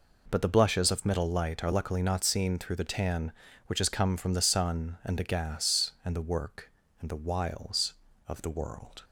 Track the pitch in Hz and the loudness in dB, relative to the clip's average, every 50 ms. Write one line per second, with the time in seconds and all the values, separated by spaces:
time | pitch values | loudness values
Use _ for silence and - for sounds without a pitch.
0 | _ _ - _ _ - - 92 - 92 92 110 110 104 - 95 90 - 95 - | _ _ -20 _ _ -2 0 0 2 4 6 6 6 6 4 2 2 2 2 2
1 | - 101 98 90 87 85 87 90 85 80 80 - - 85 87 98 - - 92 92 | 0 0 2 2 2 2 2 0 0 0 -2 -2 0 2 2 2 0 0 0 0
2 | 90 92 95 90 - - - 98 95 92 90 85 - - 90 85 85 - - - | 2 2 2 2 0 0 0 2 2 2 0 0 -2 -4 -4 -4 -4 -4 -2 0
3 | 101 90 87 85 80 78 - - - - - - _ - 92 - 92 - - - | 0 0 0 0 -2 -4 -8 -12 -20 -20 -20 -20 _ -4 -2 0 0 0 2 2
4 | 98 95 92 90 - 95 92 92 - - - 98 90 87 85 82 82 82 85 - | 2 2 2 0 0 0 0 2 2 2 2 2 2 0 0 -2 -4 -6 -8 -8
5 | - - 92 90 90 - 92 87 80 78 78 76 - - - - - - - - | -4 -4 -2 -2 -2 -2 -2 -2 -2 -4 -4 -4 -2 0 0 0 0 -4 -6 -8
6 | _ 87 85 85 78 80 87 80 71 71 - - - - _ _ _ _ _ _ | _ -4 -2 -2 -2 -2 -2 -2 -2 -4 -10 -16 -20 -20 _ _ _ _ _ _
7 | - 80 80 76 76 85 87 90 90 82 - - - - - - - - - - | -8 -6 -6 -4 -2 -2 -2 0 -2 -2 -4 -8 -10 -6 -4 -2 -2 -2 -6 -12
8 | - - - _ _ - 76 - - 85 76 80 69 62 - - - - - - | -20 -20 -20 _ _ -10 -10 -6 -6 -6 -4 -2 -4 -4 -6 -12 -14 -16 -18 -20
9 | - - | -20 -20